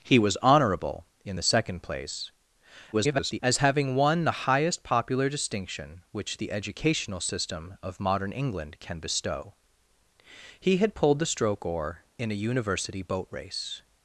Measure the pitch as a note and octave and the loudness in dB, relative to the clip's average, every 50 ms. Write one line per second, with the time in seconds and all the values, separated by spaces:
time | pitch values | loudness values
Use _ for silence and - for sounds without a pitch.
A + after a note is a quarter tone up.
0 | _ - C#3 A#2+ G#2 G2+ F#2+ - - B2+ C#3 D3+ C#3 G#2+ F2+ E2+ D#2 C#2+ - - | _ 8 8 8 8 6 2 4 6 6 8 8 6 4 0 0 -2 -6 -6 -8
1 | - _ _ _ _ G#2 F#2+ F2+ - - - A2+ G#2+ - F#2 E2+ - - D#2 C2 | -14 _ _ _ _ -8 -8 -2 0 2 2 2 2 0 -8 -8 -6 -6 -6 -6
2 | C2+ C#2+ - - - - _ _ _ _ _ _ _ - - - - - - G#2+ | -6 -8 -10 -12 -12 -14 _ _ _ _ _ _ _ -20 -20 -20 -14 -2 0 2
3 | G#2+ C#3+ C#3+ - - - - - - B2+ A#2+ - C#3 C#3 C3+ D3 C#3 C3+ B2+ C3+ | 2 2 0 0 -2 -2 -6 0 0 2 2 4 4 4 4 2 0 0 2 2
4 | C#3+ D3 D#3+ F3 E3 B2+ G#2+ - - - C3 C#3 D3+ E3+ - - _ - B2+ A#2 | 4 4 4 2 2 0 0 0 0 2 2 2 2 0 -2 -4 _ 0 0 0
5 | A2+ - C3 B2+ C3+ C#3 C#3+ D3 - - - G2+ F#2 - - - D#2+ C#2+ E2 F2+ | 2 0 0 0 0 0 -2 -4 -4 -4 -4 -6 -6 -8 -10 -10 -10 -12 -14 -18
6 | _ _ - G#2 F#2+ - - - A2 - - G#2 G2+ G#2 F#2+ - - D#3+ D#3+ - | _ _ -8 -8 -6 -6 -6 -6 -4 -4 -4 -4 -4 -6 -8 0 0 2 2 2
7 | - - G2 F2 - - G2+ F2 - - F#2+ E2 D#2+ F2+ F#2+ - - F#2 F2+ - | -2 -6 -6 -6 -6 -4 -4 -4 -4 -6 -6 -10 -10 -12 -14 -10 -10 -10 -8 -2
8 | G2+ F#2 F#2+ G2 G2 G2 - B2+ C#3+ C#3 G2 F2 D2+ D2+ - _ - - F2 E2 | 0 0 0 0 -2 -4 -4 -4 -4 -2 -4 -4 -8 -8 -12 _ -10 -10 -10 -8
9 | D#2 D#2+ - - - G2 D#2 C#2+ - G2+ _ _ _ _ _ _ _ _ _ _ | -6 -4 -6 -4 -2 -4 -4 -4 -6 -12 _ _ _ _ _ _ _ _ _ _
10 | _ _ _ _ _ - - - - - - _ - F#3 F#3+ F3+ G#3+ A3 - - | _ _ _ _ _ -20 -20 -20 -20 -20 -20 _ 2 2 4 4 4 0 2 2
11 | - D3 D3 C#3+ E3 - - - A#2 G#2+ G#2 - - F2 E2+ E2 D2+ D#2 E2 - | 4 4 4 4 2 -4 -2 0 0 0 0 -2 -4 -4 -4 -2 -4 -4 -6 -10
12 | _ _ _ - A#2+ A2 G#2 G2+ G#2 A2+ B2+ C3 A2+ G#2 F#2 F2 - - G2 G2 | _ _ _ -8 -6 -4 -4 -2 -2 0 0 0 0 0 -2 -2 -4 -6 -8 -8
13 | F#2 - G2 F#2 F2+ _ - C2+ C#2+ F#2+ - - - - - - _ _ _ _ | -4 -4 -4 -4 -4 _ -10 -12 -10 -8 -8 -8 -8 -8 -12 -14 _ _ _ _